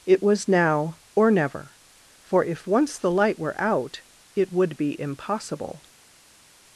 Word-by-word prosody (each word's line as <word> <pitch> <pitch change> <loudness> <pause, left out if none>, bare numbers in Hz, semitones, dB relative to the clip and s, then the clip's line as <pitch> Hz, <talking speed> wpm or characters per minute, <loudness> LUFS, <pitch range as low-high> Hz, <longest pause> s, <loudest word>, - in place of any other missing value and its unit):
It 380 0 +5
was 205 -1 +2
now 160 -4 +2 0.2
or 220 +2 +6
never, 160 - 0 0.5
for 185 - +2
if 165 -2 -7
once 240 +10 +1
the 185 - 0
light 200 +2 +2
were 155 -2 -6
out - - -1 0.3
it 190 -2 0
would 180 -2 0
be 145 -1 -3
impossible. 200 +10 -7
185 Hz, 140 wpm, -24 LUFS, 160-205 Hz, 0.5 s, or